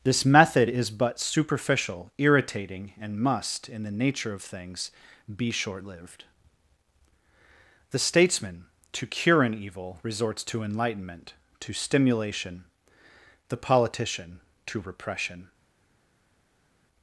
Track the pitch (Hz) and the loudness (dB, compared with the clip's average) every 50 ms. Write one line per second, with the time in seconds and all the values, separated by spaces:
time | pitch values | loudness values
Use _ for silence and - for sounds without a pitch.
0 | _ 131 127 - - 135 139 151 160 - - 139 117 110 123 123 120 107 110 104 | _ 2 2 4 4 8 10 10 10 10 8 4 4 4 2 -2 -2 -2 0 0
1 | 127 120 - - - - - 156 151 156 151 131 - - 139 131 - - 95 87 | 0 0 0 -4 -8 -2 0 0 0 0 -2 -4 0 0 0 0 0 -4 -10 -12
2 | 90 - _ - 139 147 143 139 123 - - 107 98 92 95 92 98 98 - - | -14 -16 _ 2 4 6 6 6 4 0 -6 -8 -8 -8 -10 -12 -12 -14 -12 -12
3 | 110 104 104 104 117 135 127 104 92 - - - - - - 110 107 104 101 104 | -8 -8 -4 0 0 0 0 0 -4 -6 -8 -10 -10 -12 -10 -8 -8 -6 -4 0
4 | 127 139 135 - - 113 101 95 - - - 95 90 90 90 - - - _ - | 0 0 -2 -2 -6 -8 -8 -8 -12 -12 -12 -12 -12 -12 -10 -10 -12 -12 _ -20
5 | - - - _ _ - 104 95 120 117 113 - - 110 95 95 95 101 92 82 | -20 -20 -20 _ _ -16 -6 -4 -4 -2 -2 -4 -6 -6 -8 -10 -12 -14 -16 -16
6 | 87 87 - _ - _ _ _ _ _ _ _ _ _ _ _ _ _ _ _ | -18 -20 -20 _ -20 _ _ _ _ _ _ _ _ _ _ _ _ _ _ _
7 | _ _ _ _ _ _ _ _ _ _ _ _ _ _ _ _ _ _ - 123 | _ _ _ _ _ _ _ _ _ _ _ _ _ _ _ _ _ _ -4 -2
8 | - - - 170 180 180 - - 113 95 87 87 90 _ _ _ _ _ - - | -2 2 6 6 6 6 2 -4 -6 -8 -10 -14 -18 _ _ _ _ _ -10 -10
9 | - - - - - 170 170 156 131 117 110 110 101 101 87 95 92 92 90 - | -8 -8 -8 0 2 4 6 6 4 2 0 -4 -8 -12 -10 -10 -12 -12 -12 -8
10 | - 113 110 104 117 107 107 - - - - 113 110 104 104 110 117 120 110 101 | -8 -8 -4 -2 -2 -2 -2 -6 -8 -6 -6 -6 -4 -4 -4 -2 -2 -2 -4 -6
11 | 92 90 85 85 - - - _ _ _ _ _ - - 101 - - - - 139 | -10 -12 -14 -16 -18 -20 -20 _ _ _ _ _ -12 -10 -8 -8 -2 2 4 4
12 | 135 127 120 110 107 104 98 - - 95 87 90 92 _ _ _ _ _ _ _ | 6 6 4 2 -2 -4 -6 -8 -8 -10 -12 -14 -18 _ _ _ _ _ _ _
13 | _ - - - _ _ _ _ _ _ 127 - - - 131 127 117 110 - - | _ -20 -20 -20 _ _ _ _ _ _ -8 -8 2 4 6 6 6 2 -2 -6
14 | 117 - - - 90 82 87 - _ _ _ _ _ - - 110 92 95 90 - | -6 -6 -6 -8 -10 -14 -18 -20 _ _ _ _ _ -8 -8 -8 -8 -8 -14 -10
15 | - 107 95 - - - 90 87 95 92 _ _ _ _ _ _ _ _ _ _ | -8 -8 -6 -6 -6 -8 -8 -14 -18 _ _ _ _ _ _ _ _ _ _ _
16 | _ _ _ _ _ _ _ _ _ _ _ _ _ _ _ _ _ _ _ _ | _ _ _ _ _ _ _ _ _ _ _ _ _ _ _ _ _ _ _ _